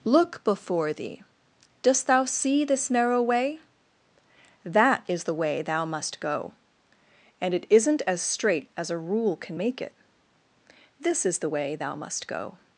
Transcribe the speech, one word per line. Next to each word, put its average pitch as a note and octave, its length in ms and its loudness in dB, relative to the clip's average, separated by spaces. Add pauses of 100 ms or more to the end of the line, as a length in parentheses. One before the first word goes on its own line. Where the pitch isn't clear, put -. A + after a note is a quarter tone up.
Look E4 400 4
before E3+ 500 -2
thee; - 280 -10 (640)
dost C4 240 2
thou C4 180 4
see C#4 400 0
this C4+ 240 -2
narrow B3 320 2
way? B3 380 0 (1040)
That G#3+ 420 4
is F3 180 -2
the E3 80 -2
way D3+ 280 0
thou D#3+ 240 -2
must D#3+ 340 -8
go, D3 340 -4 (840)
and F3+ 140 -2
it F3+ 160 -4
isn't A3+ 380 6
as F3+ 140 -2
straight - 540 -2
as E3+ 140 -6
a E3+ 80 -4
rule F#3 380 -2
can D#3+ 260 -10
make A#3+ 240 -4
it. - 140 -10 (1080)
This E4+ 240 -2
is F3+ 140 0
the D#3+ 100 -4
way D3 300 -2
thou D3 180 -6
must D3+ 320 -8
go." G2+ 320 -8 (200)